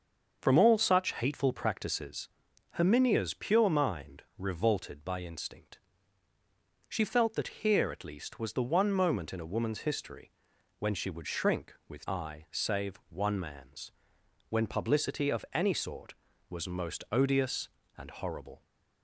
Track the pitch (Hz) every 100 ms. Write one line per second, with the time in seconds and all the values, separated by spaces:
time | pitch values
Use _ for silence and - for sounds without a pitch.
0 | _ _ _ _ 139 135 220 220 - 185
1 | - - 131 - 135 - 113 98 - -
2 | 71 - - _ _ _ _ - 175 240
3 | 254 160 87 - - 220 214 151 135 80
4 | 69 71 _ - 95 85 113 104 - 71
5 | 92 92 87 82 - - _ - _ _
6 | _ _ _ _ _ _ _ _ _ -
7 | 214 247 226 - - - 214 202 95 73
8 | 78 73 - - 113 - 123 170 208 196
9 | 180 110 80 90 82 104 113 107 151 139
10 | - 67 - _ _ _ _ _ 107 104
11 | 98 82 78 - 196 117 - - _ 73
12 | - 90 78 76 - - - 101 101 -
13 | _ 82 104 101 82 71 67 - - _
14 | _ _ _ _ _ 110 110 110 95 147
15 | - - 143 120 - 143 202 165 - 69
16 | - - _ _ _ 85 90 90 85 -
17 | - 117 135 135 131 - - _ _ -
18 | 71 - 90 78 65 65 _ _ _ _